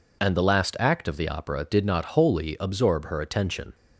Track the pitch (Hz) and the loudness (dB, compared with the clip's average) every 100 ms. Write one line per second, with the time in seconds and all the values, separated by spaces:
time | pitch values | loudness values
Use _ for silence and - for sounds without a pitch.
0 | _ _ 101 87 92 98 - - 123 170 | _ _ 0 2 4 2 0 0 0 0
1 | - 76 78 73 - 71 78 104 101 85 | -4 -4 -4 -4 -6 -6 0 0 2 -2
2 | - - 156 87 80 78 98 98 117 80 | 2 2 4 2 -4 -4 -6 2 2 2
3 | 73 78 78 107 95 - - - _ | -2 -6 -4 -2 -2 -4 -12 -18 _